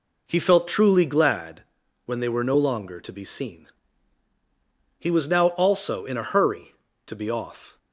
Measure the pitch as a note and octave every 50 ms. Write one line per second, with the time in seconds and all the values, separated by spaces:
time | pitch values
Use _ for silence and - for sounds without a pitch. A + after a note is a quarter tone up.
0 | _ _ _ _ _ _ - E3+ - - F3+ F3 F3 F3 - - G#3+ G#3 F#3+ F3+
1 | E3+ C#3 C3 D3+ D#3+ C#3 A2+ F2+ E2 E2 D#2+ - - _ _ _ _ _ _ _
2 | _ - B2 A#2+ B2 A#2+ A#2 A#2+ A#2+ B2+ C3+ D3 C#3+ C#3+ B2 A2 G2 F2+ F2+ F2
3 | - - F#2+ G2+ G2 - - - C#3 A2 F2 E2 D#2+ - _ _ _ _ _ _
4 | _ _ _ _ _ _ _ _ _ _ _ _ _ _ _ _ _ _ _ _
5 | - F3 E3+ E3 C#3 D3 F3 F3 F3 F3 F3 F3+ F3+ G3 G3+ F3+ - - B2 A#2+
6 | A2+ C3 C3 A#2 A2+ - - G3+ F#3 C3+ G2+ - - - _ _ _ _ _ _
7 | _ - A2+ G#2 G#2+ G#2 A#2 A#2 F#2+ D#2+ - - - - - _ _ _